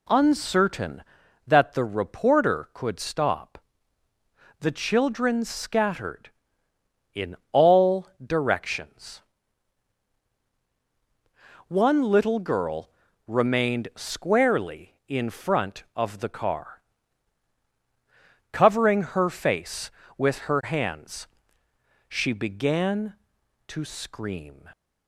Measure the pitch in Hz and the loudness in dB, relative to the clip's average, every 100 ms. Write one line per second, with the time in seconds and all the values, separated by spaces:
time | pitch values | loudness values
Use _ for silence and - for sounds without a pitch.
0 | - 247 294 294 - 185 196 - 90 69 | 2 4 4 2 0 2 2 0 -8 -8
1 | - _ _ _ - 147 131 - 117 104 | -20 _ _ _ 4 4 4 -2 -4 -4
2 | 104 - 226 302 202 78 - - 123 90 | -6 0 2 4 2 -2 -6 -8 -8 -6
3 | - - 143 78 64 - _ _ _ _ | -8 -2 -2 -2 -8 -20 _ _ _ _
4 | _ _ _ _ - _ 151 147 - 220 | _ _ _ _ -20 _ -4 -4 0 2
5 | 269 226 247 233 226 - - 220 214 175 | 2 0 -2 0 -4 -8 -2 0 0 -2
6 | 92 - - _ _ _ _ _ _ _ | -10 -10 -20 _ _ _ _ _ _ _
7 | _ 101 90 90 _ 135 165 185 185 190 | _ -8 -8 -10 _ 6 8 8 6 0
8 | 180 _ 127 165 131 92 - - 76 _ | -6 _ -4 -2 0 0 -2 -10 -10 _
9 | - - _ _ _ _ _ _ _ _ | -20 -20 _ _ _ _ _ _ _ _
10 | _ _ _ _ _ _ _ _ _ _ | _ _ _ _ _ _ _ _ _ _
11 | _ _ _ _ - - _ 180 240 302 | _ _ _ _ -20 -20 _ 2 4 4
12 | 240 202 214 226 175 110 82 78 - _ | 4 4 2 -2 -2 -2 -2 -6 -10 _
13 | _ _ - 120 123 127 123 120 110 - | _ _ -4 0 2 2 0 -2 -8 -14
14 | - - 165 220 262 175 87 76 87 _ | -12 -10 0 2 4 0 -4 -12 -18 _
15 | _ 135 117 - - 185 98 - _ - | _ -4 -4 -6 0 0 0 -8 _ -6
16 | 113 101 110 - 104 78 - - _ _ | -4 -4 -8 -4 -4 -4 -8 -20 _ _
17 | _ _ _ _ _ _ _ _ _ _ | _ _ _ _ _ _ _ _ _ _
18 | _ _ _ _ _ - 202 214 220 202 | _ _ _ _ _ 4 4 6 2 2
19 | 165 190 180 - 151 92 82 - - _ | -2 0 -2 0 -2 -2 -6 -12 -14 _
20 | - - 139 135 - 143 - 156 107 78 | -20 -2 -2 -2 -2 -2 -2 -4 -4 -6
21 | - - - _ _ _ _ _ _ _ | -14 -16 -16 _ _ _ _ _ _ _
22 | _ - 135 107 110 98 139 160 185 202 | _ -4 -4 -2 -6 -4 -2 0 -2 -4
23 | 214 - _ _ _ _ - 156 151 - | -6 -12 _ _ _ _ -14 -10 -10 -12
24 | - - 107 92 76 69 82 - _ _ | -14 -10 -8 -8 -12 -20 -20 -20 _ _